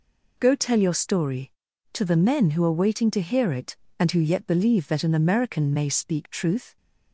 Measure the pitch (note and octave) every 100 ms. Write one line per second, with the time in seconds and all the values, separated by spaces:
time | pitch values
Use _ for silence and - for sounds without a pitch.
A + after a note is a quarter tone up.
0 | _ _ _ _ B3 C#4 - A#3 F#3+ E3
1 | - F#3+ D3 C3 C3+ _ _ _ _ -
2 | F3+ E3 G3 D4 F3 D#3 E3+ D#3+ G3+ G#3
3 | A3+ G#3 E3+ B3+ A3 B2+ - - - -
4 | E3 F3+ D#3 F3+ - F3 A3 A3+ - D3+
5 | E3 D#3+ D#3+ A3 B3 - C#3+ D3 D3 -
6 | - D3+ - - D#3+ A3 - _ _ _
7 | _